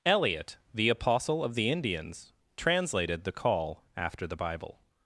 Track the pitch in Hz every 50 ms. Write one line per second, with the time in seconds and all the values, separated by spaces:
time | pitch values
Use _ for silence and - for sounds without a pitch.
0 | _ 175 202 208 165 107 85 78 - - - _ _ _ - 110 110 113 117 -
1 | - 123 117 127 - - 156 165 151 120 117 120 107 113 151 175 151 107 87 80
2 | 80 82 85 - - - _ _ _ _ _ - - 165 175 185 180 165 - 95
3 | 87 85 85 82 92 95 - - - 123 104 85 80 78 80 - _ _ _ -
4 | 87 82 - - 92 82 87 - 87 82 82 80 80 - - _ _ _ _ _
5 | _